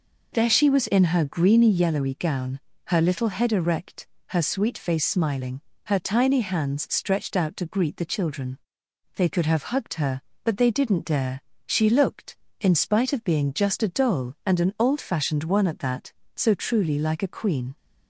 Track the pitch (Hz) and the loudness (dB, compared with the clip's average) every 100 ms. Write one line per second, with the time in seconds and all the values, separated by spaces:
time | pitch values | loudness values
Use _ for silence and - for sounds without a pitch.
0 | _ _ _ - 226 - 294 269 - 202 | _ _ _ -2 0 4 4 2 2 4
1 | 175 170 147 - 180 226 233 180 170 151 | 4 2 0 2 4 6 4 4 2 0
2 | 135 135 165 135 127 135 - - - 170 | -2 -2 -2 -2 -4 -8 -12 -20 -2 2
3 | 170 180 226 185 240 208 165 165 - - | 2 2 -2 0 0 0 0 -2 -6 -20
4 | - - _ 180 160 - 214 - - 160 | -20 -20 _ -2 -2 0 -2 -2 -4 -2
5 | - 190 156 139 127 131 - - - 196 | 0 -2 0 -2 -4 -8 -12 -20 -2 -2
6 | - 214 262 269 190 180 139 143 - - | 0 0 2 2 0 -2 -2 -4 -4 -6
7 | - 196 - 190 156 - 165 202 165 - | -2 -4 -2 -2 -2 -4 -6 -2 -2 -4
8 | 165 - 170 139 127 131 _ _ _ _ | -6 -2 -4 -4 -8 -8 _ _ _ _
9 | _ - 175 - 151 160 - 254 - - | _ -2 0 0 0 0 0 -4 -4 -4
10 | 143 131 _ - - 202 247 254 269 180 | -2 -2 _ -6 -4 2 0 2 0 0
11 | - 147 131 131 _ - - - 220 247 | 0 -2 -2 -6 _ -20 -8 0 2 4
12 | 240 - - - - _ 190 175 - 214 | 2 -2 -20 -20 -20 _ 0 2 2 0
13 | 262 240 - 156 143 - 202 - 202 - | 0 -2 0 0 0 -2 -2 0 -2 0
14 | 262 156 123 - - 175 175 - 240 285 | 0 0 -4 -6 -2 0 0 0 0 0
15 | - 165 - 151 160 202 190 - 131 127 | -2 -4 -2 -4 0 0 0 -2 -4 -6
16 | - _ - - 233 202 - 226 165 147 | -10 _ -20 -4 -2 0 0 -2 0 0
17 | 156 156 190 - 220 139 123 - _ _ | -2 -2 -6 -4 -2 -2 -4 -10 _ _